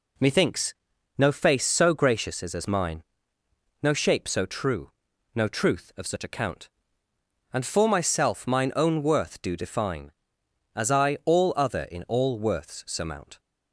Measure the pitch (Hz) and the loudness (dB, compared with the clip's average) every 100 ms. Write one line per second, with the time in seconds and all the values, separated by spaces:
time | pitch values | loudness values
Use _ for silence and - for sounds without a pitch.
0 | _ _ 135 160 151 - - - _ _ | _ _ 2 4 2 0 -8 -8 _ _
1 | _ - 139 143 175 131 - - 175 156 | _ 2 2 4 2 2 0 4 4 4
2 | 135 113 - - 87 87 92 98 87 80 | 2 2 -2 -8 -8 -6 -2 0 0 -6
3 | _ _ _ _ _ _ _ _ 143 147 | _ _ _ _ _ _ _ _ 0 2
4 | - 147 - - 95 - 139 110 69 _ | 2 0 0 -4 -2 -4 -4 -4 -8 _
5 | _ _ _ 113 110 - 190 98 - - | _ _ _ -2 -2 2 0 0 -6 -12
6 | 95 - - - 104 - - _ _ _ | -8 -8 -8 -6 -6 -6 -18 _ _ _
7 | _ _ _ _ _ 127 127 202 220 196 | _ _ _ _ _ -6 -2 2 2 2
8 | - - 135 95 - 127 131 - 165 160 | 0 2 0 0 -2 0 0 0 0 2
9 | 143 147 85 - 92 85 90 - 104 80 | 2 0 0 -6 -6 -6 -4 -4 -4 -4
10 | 71 _ _ _ _ _ _ - 113 139 | -10 _ _ _ _ _ _ -6 0 2
11 | 143 143 - 175 180 - 139 87 71 87 | 2 0 2 4 4 0 0 -2 -6 -10
12 | - 120 131 117 107 85 - - - - | -2 0 0 0 -2 -2 -6 -18 -10 -6
13 | 82 71 - - _ _ _ | -6 -8 -14 -20 _ _ _